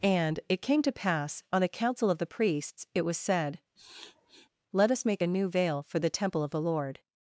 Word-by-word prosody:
AND 170 -5 +3
it 185 0 +1
came 285 +3 +3
to 280 - +2
pass, 160 - -2
on 190 - +4
a 185 - +4
council 235 +3 0
of 180 - +2
the 170 - -2
priests, 165 -6 -2
it 175 - +2
was 170 0 -1
said, 170 -5 0 1.1
Let 205 +5 +5
us 250 -2 0
make 200 -5 +1
a 175 - +3
new 190 +2 +1
veil 175 -6 0
for 165 +3 -3
the 165 +1 +2
temple 190 -4 -1
of 150 - -4
the 155 - -2
Lord. 150 -5 -2
180 Hz, 215 wpm, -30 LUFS, 160-195 Hz, 1.1 s, Let